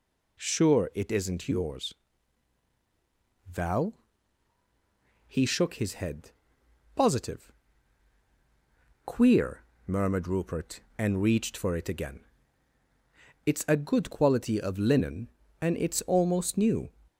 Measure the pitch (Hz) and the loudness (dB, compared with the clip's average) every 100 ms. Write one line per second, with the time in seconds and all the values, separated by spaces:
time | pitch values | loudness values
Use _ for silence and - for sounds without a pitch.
0 | _ _ _ _ - - 160 135 90 - | _ _ _ _ -6 2 6 6 2 -4
1 | 98 107 92 87 - 90 82 67 - - | -2 -2 -2 -6 -2 -2 -4 -6 -12 -14
2 | _ _ _ _ _ _ _ _ _ _ | _ _ _ _ _ _ _ _ _ _
3 | _ _ _ _ 92 90 85 101 185 - | _ _ _ _ -12 -6 -2 -2 -2 -8
4 | _ _ _ _ _ _ _ _ _ _ | _ _ _ _ _ _ _ _ _ _
5 | _ _ _ - 131 - 175 - 104 - | _ _ _ 0 0 0 -2 -2 -6 -4
6 | 92 76 - _ _ _ _ _ _ - | -8 -8 -16 _ _ _ _ _ _ 2
7 | 262 131 - - - _ _ _ _ _ | 2 2 -4 -12 -16 _ _ _ _ _
8 | _ _ _ _ _ _ _ _ _ _ | _ _ _ _ _ _ _ _ _ _
9 | - - 247 196 69 - _ _ - 98 | -14 4 6 6 2 -8 _ _ -4 0
10 | 98 95 87 95 87 82 - - _ - | 2 0 0 -4 -2 -8 -8 -18 _ -4
11 | 107 98 107 113 - - 98 85 - 85 | 0 2 2 2 0 -4 -2 -2 -4 -6
12 | 73 69 _ _ _ _ _ _ _ _ | -8 -10 _ _ _ _ _ _ _ _
13 | _ _ - _ - 156 - 151 147 254 | _ _ -20 _ -4 -2 0 0 2 0
14 | - - 143 127 123 107 98 95 107 139 | 0 2 2 2 0 -2 -2 0 4 4
15 | 78 78 120 _ _ _ 165 170 170 - | 2 -8 -12 _ _ _ -4 -2 -2 -4
16 | - 185 180 180 175 - 220 120 64 _ | 0 0 2 0 -2 0 0 0 -4 _
17 | _ | _